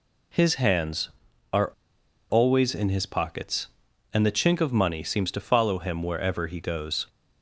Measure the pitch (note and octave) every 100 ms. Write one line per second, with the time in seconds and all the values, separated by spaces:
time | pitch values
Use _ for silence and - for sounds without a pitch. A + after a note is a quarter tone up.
0 | _ _ _ - E3+ - B2 F2 D#2+ D#2+
1 | - _ _ _ _ G2+ G#2 - _ _
2 | _ _ _ A2+ B2+ C3 B2+ G#2 G2+ F#2+
3 | - - E2 - - - - _ _ _
4 | _ G#2+ G#2+ - E3+ F3 D3+ A#2+ F#2 D#2+
5 | D#2 G#2 F#2+ G#2 - A#2+ A2+ F#2 F2 E2+
6 | E2+ E2 F#2 F2+ E2 E2+ E2+ E2 D#2 -
7 | - _ _ _